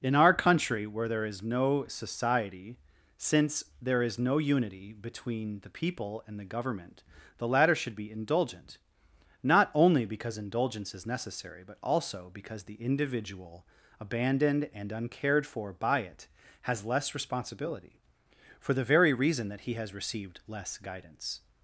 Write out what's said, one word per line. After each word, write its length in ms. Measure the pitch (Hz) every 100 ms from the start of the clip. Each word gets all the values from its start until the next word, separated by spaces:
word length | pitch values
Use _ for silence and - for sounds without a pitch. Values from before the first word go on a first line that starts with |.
In 140 | 131
our 180 | 143 170
country, 540 | 180 175 170 - 113 107
where 200 | 107 113
there 180 | 113
is 180 | 107 98
no 420 | 110 120 135 143 -
society, 880 | - 107 - 120 123 101 92 98 123 - _ _ _
since 460 | - 151 147 - - -
there 220 | 123 123
is 160 | 120 107
no 220 | 123 147
unity 540 | 147 139 110 95 101
between 680 | 107 117 - 123 113 107 104
the 100 | 98
people 540 | - 170 175 104 110
and 140 | - 104
the 60 |
government, 580 | 98 113 127 101 85 - - - - _
the 100 | 117
latter 280 | 131 160
should 200 | 165 -
be 140 | 107 104
indulgent, 680 | 107 107 160 175 90 - - _ _ _ _ _ _
not 260 | 127 175 170
only 300 | 147 175 151
because 340 | 107 107 120 107
indulgence 560 | 104 113 127 110 101
is 100 | 95
necessary 580 | 98 123 107 - 90 87
but 140 | 95 -
also 480 | - 160 - 95 90
because 300 | 98 - 110
the 180 | - 107
individual, 840 | 120 139 143 123 - 98 90 85 _ _ _ _
abandoned 720 | 101 117 127 135 147 143 147
and 200 | 104 101
uncared 520 | 107 117 - 143 147 139
for 280 | 117 101
by 260 | 92 117 139
it, 280 | 92 - - _ - -
has 240 | - 117 107
less 280 | 131 -
responsibility, 840 | - - 123 117 101 151 120 85 _ _ _ _ _ - -
for 140 | -
the 140 | 131 113
very 260 | 156 175
reason 380 | 120 143 143 104
that 120 | 101
he 120 | -
has 200 | 113 107
received 460 | 101 - 110 98 - -
less 300 | 107 95 -
guidance. 640 | 98 92 82 78 - - _ _